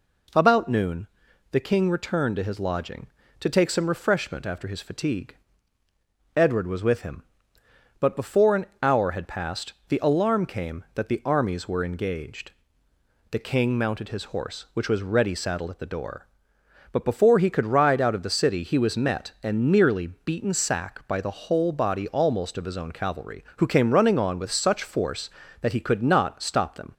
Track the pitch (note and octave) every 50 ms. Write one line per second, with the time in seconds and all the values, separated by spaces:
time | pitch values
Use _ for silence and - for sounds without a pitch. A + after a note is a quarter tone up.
0 | _ _ _ _ _ _ - D#3+ D#3+ A3+ A#3 - - - A#2+ A2 G2 F2+ E2+ E2
1 | G#2+ _ _ _ _ _ _ _ _ _ - C3 - - G3 G3 F#3+ F3+ F3 F3
2 | - - - E3 D3 A#2+ G#2 G2 F#2+ G#2+ G2 F#2+ G2 F2+ F2+ F2 F2 - - G1+
3 | - - _ _ _ _ _ _ - D#3+ - F#3 F3+ - - F3 E3+ E3 E3+ -
4 | - - G3 - - - - C#2+ - G2 F2+ - - G2 G2+ - - - - -
5 | - D3+ A#2+ F2 - - - _ _ _ _ _ _ _ _ _ _ _ _ _
6 | _ _ _ _ _ _ _ D3+ E3 D#3 B2 G#2+ F#2 F2+ F#2 F#2 G#2 A#2 A#2+ -
7 | - F2 C#2+ E2 - _ _ _ _ _ _ _ _ _ _ _ _ _ _ _
8 | - C3+ - - C3 - - G3+ G#3 G#3+ G#3 G3 F#3 - _ _ - C#3 C3+ A#2
9 | G2+ F2+ F2 F#2+ E2+ - - F#2+ F2 E2 E2+ - - - - _ _ _ D3 -
10 | - D3+ D3 E3 G3 A3 A3+ G#3+ F#3 - - F#2 F2 E2 D#2+ E2 - _ _ -
11 | G#2 - A#2+ - _ C3+ D3+ D3+ B2+ G2 F2+ F2 - - F#2 F2+ F2+ F2 F2 F2
12 | G#2 F#2+ F2+ D#2+ D2+ - - - - - _ _ _ _ _ _ _ _ _ _
13 | _ _ _ _ _ _ - - - - - B2+ B2 B2 B2 A#2+ A#2 A2 G#2+ -
14 | A2 - A2+ G2 - - - F#2+ - - - - - _ _ A2+ - - A2+ G2
15 | G2 F#2 G#2+ A#2+ A#2 G#2 F2 - - F#2+ F2 E2+ E2+ E2+ F2+ _ - F#2+ F2+ E2
16 | B1+ G1+ - - - _ _ _ _ _ _ _ _ _ _ - - - - B2
17 | - B2+ A#2 - G#3 A3+ A#3+ G3+ F3+ F#3 - - B2 G#2+ B2 C#3 D3 D3 C3+ B2+
18 | C3 A#2+ A2 G2+ F2+ G2 - - - C3+ G2+ F2 F2 - - C#3 A#2 A2 - A2+
19 | C3 C#3 G2 - - - _ _ - A2 G#2+ A2 A#2 C#3 F#3 G#3 F#3+ C#3 G#2+ F#2
20 | F2 E2+ F2+ _ _ - E3 F3 - G3+ F3+ - - - - E2+ F2 - - -
21 | - - G3 G3 G3 G2+ G2 - - - D#3+ E3 E3 E3+ D#3 C#3+ A#2+ G2+ F#2+ G2
22 | G2+ - - C3+ D#3+ D#3+ B2 G2 F2 - - G2 E2+ F#2 F2+ F#2 E2 E2 - -
23 | G2+ F#2+ F2 F2 - - - F#2 - - - - E3 - - D3 A#2+ A#2 B2 F3+
24 | A3 A3+ G3+ C#3 G#2 F#2 F2+ F2+ F2+ - - - - F#3 G3+ - - - - B2
25 | F#2 C#2 C#2 - - - - - - - - - - A#2+ - A#2 - - A#2+ G2+
26 | A2+ C#3 F#3 D3+ F#2+ - - - - - - B2+ F#2 - - - G1+ - -